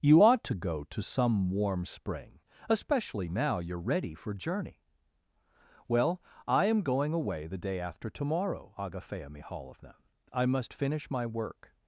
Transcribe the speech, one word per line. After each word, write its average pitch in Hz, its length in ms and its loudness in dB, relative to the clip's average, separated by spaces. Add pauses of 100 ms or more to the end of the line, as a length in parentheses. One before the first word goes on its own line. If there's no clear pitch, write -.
You 151 200 10
ought 226 240 8
to - 100 -2
go 87 300 -2
to - 180 -6
some 110 480 2
warm 95 340 0
spring, - 540 -10 (300)
especially - 580 -2
now 107 320 0
you're 87 220 -4
ready 104 340 -2
for - 180 -8
journey." 156 460 -6 (1080)
"Well, 135 320 2 (260)
I 139 200 2
am 220 160 2
going 143 300 0
away 98 340 -2
the 90 100 -6
day 95 240 -4
after 87 280 -6
tomorrow, 143 680 -4
Agafea 90 520 -8
Mihalovna; 71 680 -12 (360)
I 127 140 0
must 127 280 -2
finish 147 380 -4
my 120 160 -2
work." 110 480 -6 (120)